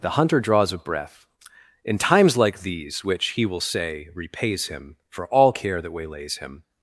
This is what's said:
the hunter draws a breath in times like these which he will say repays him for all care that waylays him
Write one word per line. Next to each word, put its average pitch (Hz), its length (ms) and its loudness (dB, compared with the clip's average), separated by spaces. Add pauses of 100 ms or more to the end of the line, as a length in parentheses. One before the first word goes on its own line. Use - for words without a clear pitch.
the 87 100 -4
hunter 156 280 4
draws 104 340 4
a 92 40 -8
breath 78 500 -8 (580)
in 107 120 -2
times 170 380 6
like 104 260 2
these 82 420 -8
which 95 260 -2
he 120 160 0
will 90 160 -4
say 80 540 -4
repays 90 520 -4
him 71 300 -14 (120)
for 90 180 -8
all 131 260 6
care 95 300 -4
that 82 100 -10
waylays 76 460 -10
him 69 260 -14 (200)